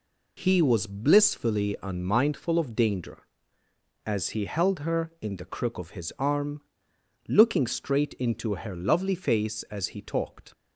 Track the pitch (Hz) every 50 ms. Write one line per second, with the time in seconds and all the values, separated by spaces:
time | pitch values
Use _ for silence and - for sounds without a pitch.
0 | _ _ _ _ _ _ _ - - 185 190 180 160 131 120 107 - 98 98 101
1 | 110 143 180 214 196 - - - - 117 107 107 104 104 101 - - 98 90 90
2 | 90 92 104 117 139 151 143 - - - 165 170 160 127 110 120 117 107 104 92
3 | 80 71 - - _ _ _ _ _ _ _ _ _ _ _ _ _ _ _ _
4 | _ 110 104 101 - - - 110 101 95 - 156 175 196 190 151 143 165 165 165
5 | 165 160 _ _ - 107 98 90 92 _ - - 131 117 - - 85 - - 95
6 | 80 - - - 143 143 147 147 147 147 143 147 _ _ _ _ _ _ _ _
7 | _ _ _ _ _ - 135 180 233 226 - 180 127 - - - - - 139 143
8 | 147 143 - - 131 117 113 - - 110 101 85 - 107 92 85 90 104 147 180
9 | 190 190 190 185 - 143 120 107 107 107 - - - _ 107 104 - - - 104
10 | - - - 104 85 - _ - _ - - _ _ _ _